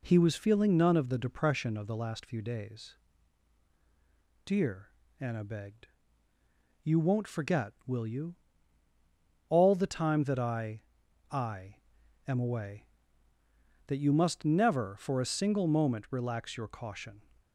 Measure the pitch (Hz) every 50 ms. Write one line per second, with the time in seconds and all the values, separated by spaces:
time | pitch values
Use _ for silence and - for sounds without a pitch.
0 | - - 180 175 170 165 - - - 214 214 202 208 208 180 160 170 175 170 165
1 | 135 123 131 120 113 123 _ - - 151 143 - - 120 107 107 104 104 113 110
2 | 117 113 113 - - _ 123 113 104 117 120 110 101 101 107 107 - - - _
3 | _ _ _ _ _ _ _ _ _ _ _ _ _ _ _ _ _ _ _ _
4 | _ _ _ _ _ _ _ _ _ - 196 208 175 120 95 95 101 _ _ _
5 | _ _ _ _ 139 123 113 110 104 101 110 104 101 101 104 113 - _ _ _
6 | _ _ _ _ _ _ _ _ _ _ _ _ _ _ _ _ _ 151 160 165
7 | 156 175 202 214 196 - - 170 147 - 180 147 107 104 _ _ _ 127 127 120
8 | 113 113 117 135 156 175 170 _ _ _ _ _ _ _ _ _ _ _ _ _
9 | _ _ _ _ _ _ _ _ _ _ 160 170 180 196 202 180 196 190 - -
10 | 165 156 156 151 143 135 135 123 123 120 117 113 113 110 107 107 _ _ _ _
11 | _ _ _ _ _ _ 147 139 123 113 104 95 92 98 101 _ _ _ _ _
12 | _ _ _ _ _ - 131 123 123 120 120 117 104 101 101 104 _ _ _ _
13 | _ _ _ _ _ _ _ _ _ _ _ _ _ _ _ _ _ - 143 139
14 | 143 147 143 156 175 165 - _ - 151 156 180 226 240 170 131 110 95 98 -
15 | - - 135 127 127 - - - 196 208 214 208 185 160 151 156 156 139 120 110
16 | - - - 123 123 123 117 117 - - - 127 113 104 - - 123 107 98 -
17 | - 117 101 104 _ _ _ _ _ _